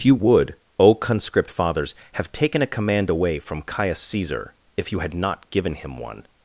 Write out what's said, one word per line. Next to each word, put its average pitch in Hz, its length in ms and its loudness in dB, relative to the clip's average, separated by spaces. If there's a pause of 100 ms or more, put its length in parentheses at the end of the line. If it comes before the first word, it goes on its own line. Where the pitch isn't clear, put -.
You 135 120 6
would, 107 420 4 (240)
O 104 160 8
conscript - 560 -2
fathers, 78 460 -2 (200)
have - 180 -6
taken 151 300 0
a 131 40 2
command 104 440 0
away 82 300 0
from 78 220 -10
Caius 92 380 -4
Caesar, 73 540 -4 (220)
if - 160 -4
you 95 80 -4
had 80 140 -6
not 92 360 -4
given 90 260 -2
him 67 220 -14
one. 57 280 -14 (200)